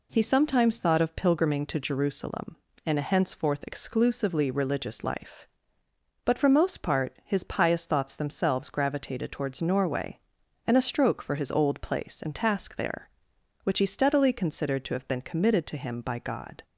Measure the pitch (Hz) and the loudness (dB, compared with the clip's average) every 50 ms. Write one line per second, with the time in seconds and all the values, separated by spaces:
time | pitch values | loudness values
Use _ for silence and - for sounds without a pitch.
0 | _ _ - 226 220 - - 269 302 302 277 247 233 233 220 - - 175 160 160 | _ _ 0 0 2 4 4 2 4 4 4 4 4 4 2 2 2 2 4 4
1 | 165 160 _ - - 180 170 156 165 151 147 143 143 - - 151 - - 139 131 | 2 0 _ 0 2 2 4 4 2 0 2 0 -2 -2 -4 -4 -4 -2 -2 0
2 | 143 143 - - - - - - - - - _ _ _ _ - _ 165 151 147 | 0 -2 -2 -4 -8 -6 -6 -8 -8 -10 -16 _ _ _ _ -10 _ -2 0 0
3 | 143 - 196 185 185 - - _ - 151 143 147 - - - - - - - 226 | 0 2 2 2 2 0 -2 _ 0 0 0 -2 -6 -12 -10 -10 -10 -4 0 2
4 | 233 247 233 - - 190 180 151 147 135 123 143 139 131 143 139 - 110 - - | 2 2 2 0 -2 0 0 0 0 0 0 -2 0 0 -2 -2 -2 -6 -8 -6
5 | - 127 - - - - - - - _ _ _ _ _ _ _ _ _ _ _ | -6 -6 -6 -6 -8 -14 -20 -20 -20 _ _ _ _ _ _ _ _ _ _ _
6 | _ _ _ _ _ - 240 - - 277 269 294 349 381 - - - 180 143 135 | _ _ _ _ _ 0 2 4 4 6 6 6 4 2 0 -6 -2 0 0 0
7 | 131 - _ - _ _ 202 185 - _ - - 175 165 170 165 - - 165 143 | 0 -2 _ -16 _ _ -2 -2 -2 _ 0 2 2 2 2 0 0 -2 -2 -2
8 | 135 - - - 151 143 - - 185 156 131 131 143 - - - 143 139 139 143 | -2 -4 -6 -6 -6 -6 -4 -2 0 0 0 0 -4 -4 -2 -2 -2 -2 -2 -4
9 | - - 131 127 - 151 - - 139 135 131 - 165 170 190 202 190 165 139 92 | -6 -6 -6 -6 -6 -8 -6 -6 -6 -6 -4 -2 -2 0 2 2 0 0 -2 -4
10 | 85 - - _ _ _ _ _ _ _ _ _ _ - 233 262 254 - - - | -4 -6 -12 _ _ _ _ _ _ _ _ _ _ 4 4 4 4 2 2 4
11 | 277 214 - - - - 143 147 147 - - 151 151 143 135 - - - - - | 4 4 2 0 -4 -6 -4 -2 -2 0 2 2 2 2 0 -4 -6 -4 -4 -4
12 | - - - - - 156 147 - - 226 208 196 - - - - 117 - - - | -4 -8 -12 -8 -8 -8 -6 -2 0 0 0 -2 -6 -10 -6 -6 -4 -4 -4 -8
13 | - _ _ _ _ _ _ _ _ _ _ _ _ 196 190 - 196 196 - - | -10 _ _ _ _ _ _ _ _ _ _ _ _ -2 2 2 0 0 2 2
14 | 269 277 285 285 277 262 - - 185 160 - - 156 143 135 135 - - 123 127 | 2 4 4 4 4 4 2 2 -2 -4 -2 -2 -2 -2 -2 -2 -2 -4 -6 -6
15 | - - 131 127 - - - 160 185 226 226 180 - - - 139 143 127 120 120 | -2 -4 -4 -4 -4 -6 -2 0 2 4 2 2 0 -2 -8 -6 -6 -6 -6 -6
16 | 117 - 120 120 _ - 117 113 - - - - - _ _ | -6 -6 -6 -4 _ -6 -6 -6 -8 -12 -16 -18 -20 _ _